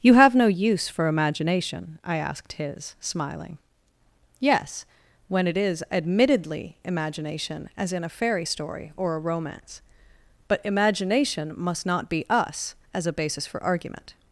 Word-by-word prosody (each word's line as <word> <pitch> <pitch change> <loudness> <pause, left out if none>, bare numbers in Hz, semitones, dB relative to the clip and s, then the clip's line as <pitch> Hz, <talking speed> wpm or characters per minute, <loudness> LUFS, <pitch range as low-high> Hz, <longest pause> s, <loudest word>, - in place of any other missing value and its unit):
"You 250 0 +10
have 270 0 +11
no 245 -3 +7
use 200 0 +2
for 165 -1 0
imagination?" 160 +1 -1
I 170 -2 -2
asked 150 - -6
his, 145 -1 -8
smiling. - - -6 0.8
"Yes, 275 +1 +2 0.4
when 190 -2 +1
it 170 - 0
is 190 -5 0
admittedly 180 - +2
imagination, 155 -2 -5
as 190 -2 -3
in 180 -2 -3
a 165 - -5
fairy 215 -4 -1
story 155 0 -5
or 180 -4 -2
a - - -4
romance. 165 -2 -6 0.7
But - - +1
imagination 200 - +2
must 175 +1 -3
not 180 0 -1
be 160 -2 -2
us 235 +1 0 0.2
as 175 - -3
a 170 - +1
basis 150 -2 -3
for - - -9
argument." 180 -2 -4
175 Hz, 145 wpm, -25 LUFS, 155-200 Hz, 0.8 s, have